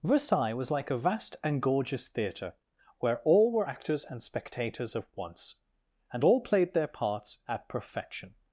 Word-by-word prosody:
Versailles 280 - +3
was 130 +2 -3
like 145 -1 -1
a 135 - 0
vast 180 - 0
and 150 -3 0
gorgeous 135 0 0
theatre, - - -5 0.4
where 120 -1 0
all 210 +9 +7
were 220 -3 +1
actors 150 -2 -3
and 120 -2 -9
spectators 120 -2 -4
at - - -4
once; - - -4 0.6
and 125 - -4
all 255 - +7
played 190 -6 +2
their 160 -3 +2
parts 105 -3 -3
at - - -5
perfection. - - -8
140 Hz, 160 wpm, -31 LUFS, 120-185 Hz, 0.6 s, all